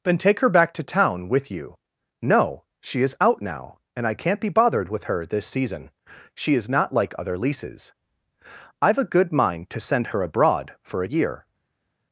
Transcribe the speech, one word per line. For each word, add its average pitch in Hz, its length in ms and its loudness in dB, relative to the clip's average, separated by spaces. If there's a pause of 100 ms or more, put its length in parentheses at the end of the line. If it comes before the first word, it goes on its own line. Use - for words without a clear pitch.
"Then 175 140 2
take 208 220 2
her 262 100 4
back 170 240 4
to 156 100 -8
town 104 460 0
with 135 220 0
you." 73 260 -10 (460)
"No, 123 400 0 (160)
she - 240 -2
is 135 180 -2
out 208 180 2
now, 76 380 -10 (180)
and 120 120 -4
I 110 80 -2
can't 190 260 -2
be 214 80 -4
bothered 156 400 2
with 104 140 -4
her 90 240 -4
this 104 180 -4
season. 92 460 -4 (420)
She - 220 0
is 110 120 0
not 139 240 0
like 107 280 0
other 90 180 -4
leases. 92 560 -6 (880)
I've 202 160 4
a 269 140 -2
good 180 200 2
mind 98 380 0
to - 100 -8
send 120 280 -2
her 98 160 -2
abroad 90 580 0
for 92 220 -4
a 92 60 -2
year." 107 400 -2 (640)